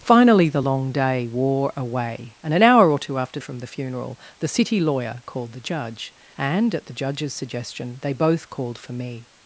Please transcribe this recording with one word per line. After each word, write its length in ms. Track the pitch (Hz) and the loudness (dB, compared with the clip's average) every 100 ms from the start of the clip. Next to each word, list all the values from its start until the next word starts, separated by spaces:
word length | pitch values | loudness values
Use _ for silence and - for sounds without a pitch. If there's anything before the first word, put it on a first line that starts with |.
Finally 480 | - 233 247 208 165 | 6 8 8 8 4
the 120 | 143 | 2
long 320 | 135 135 131 | 0 0 -2
day 360 | 135 131 131 117 | 0 0 0 -2
wore 460 | 120 135 135 139 - | -2 0 0 -2 -4
away, 600 | 123 123 117 113 120 _ | -6 -4 -6 -8 -14 _
and 120 | 160 | -2
an 80 | 180 | 4
hour 280 | 226 247 180 | 6 8 6
or 80 | 143 | 4
two 200 | - 135 | -2 -4
after 200 | 127 147 | -4 -8
from 160 | - 127 | -10 -12
the 80 | 123 | -10
funeral, 520 | - 131 127 120 120 - _ | -8 -6 -6 -8 -12 -18 _
the 100 | 160 | -2
city 320 | - 233 214 | 0 2 2
lawyer 440 | 156 135 117 120 - | 0 0 -4 -10 -10
called 280 | 131 117 | -10 -10
the 60 | 123 | -12
judge, 540 | - 165 117 - - _ _ - | -8 -6 -6 -10 -16 _ _ -4
and, 380 | 139 175 233 175 | -2 0 0 -2
at 100 | - | -8
the 80 | |
judge's 400 | 127 135 143 151 | -6 -6 -4 -6
suggestion, 640 | - 127 123 120 - 123 127 | -6 -8 -8 -10 -10 -12 -6
they 120 | 143 | -6
both 360 | 127 160 165 - | 0 2 2 -4
called 280 | - 123 117 | -8 -8 -8
for 140 | - | -10
me. 340 | 123 123 117 117 _ | -8 -8 -10 -16 _